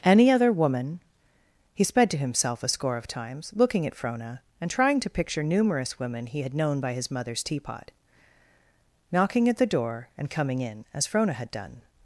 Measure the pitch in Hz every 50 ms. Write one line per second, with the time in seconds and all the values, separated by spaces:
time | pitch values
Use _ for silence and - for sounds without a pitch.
0 | - 180 196 214 240 262 262 247 240 240 220 165 160 143 131 123 127 143 170 180
1 | _ _ _ _ _ _ _ _ _ _ _ _ _ _ _ - 196 - - 254
2 | 240 196 - 143 139 127 117 - - 127 120 - - 123 - - - 131 120 117
3 | - - - 127 117 117 127 147 - - - 208 247 247 - 190 151 - - -
4 | - 120 117 117 117 117 123 - _ _ _ _ 170 175 - - 262 277 285 269
5 | - 190 _ - 165 - - 160 151 151 170 202 220 214 165 135 127 - - _
6 | 131 120 120 117 120 120 131 147 135 131 131 151 156 151 143 139 131 127 123 127
7 | 120 - 139 127 120 117 117 - - - 156 143 - - 117 - - - _ _
8 | _ _ _ _ _ _ _ _ _ _ _ _ _ _ _ _ _ _ _ _
9 | _ _ 170 180 196 196 - 240 233 240 233 - 254 214 - 139 117 117 117 113
10 | 123 _ _ - 147 139 - 160 147 135 127 131 127 117 107 110 113 _ - 147
11 | - - - 214 226 196 135 107 120 - - 110 95 - - 120 _ _ _ _
12 | _